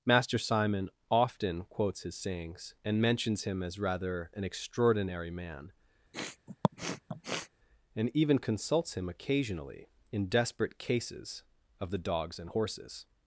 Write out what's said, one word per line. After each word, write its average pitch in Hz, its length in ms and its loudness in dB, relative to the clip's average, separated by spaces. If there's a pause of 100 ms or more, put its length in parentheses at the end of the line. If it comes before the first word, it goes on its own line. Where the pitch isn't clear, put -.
Master 123 340 6
Simon 107 500 2 (220)
often 110 580 2
quotes 101 320 -2
his 87 160 -8
sayings, 87 560 -8 (100)
and 107 180 2
mentions 117 420 2
him 95 180 -2
as 87 160 -4
rather 92 560 -2
an 104 100 -6
extraordinary 95 880 0
man; 85 440 -10 (2250)
and 110 180 0
even 147 260 6
consults 143 560 0
him 92 120 -4
occasionally 87 800 -4 (240)
in 101 160 0
desperate 117 520 0
cases - 640 -4 (340)
of 90 120 -6
the 98 80 -2
dogs 85 420 -2
and 85 80 -10
horses. - 580 -4 (220)